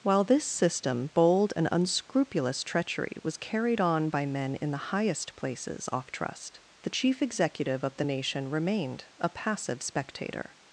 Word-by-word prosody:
While 195 0 +5
this 260 +9 +5
system 140 -6 +1
bold 180 +5 +6
and 165 -1 +2
unscrupulous 175 - +1
treachery 170 0 -2
was 160 0 -4
carried 230 +1 0
on 160 -4 +3
by 145 -2 0
men 135 -1 -2
in 150 +1 -3
the 140 - -2
highest 195 +2 -1
places - - -6
off - - -3
trust, - - -7 0.2
the - - -4
chief 260 +1 +2
executive 155 - 0
of 135 0 -3
the - - 0
nation 135 -1 -1
remained 160 -1 -1
a 170 - +1
passive 215 +4 -3
spectator. - - -5
165 Hz, 155 wpm, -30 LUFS, 140-200 Hz, 0.2 s, bold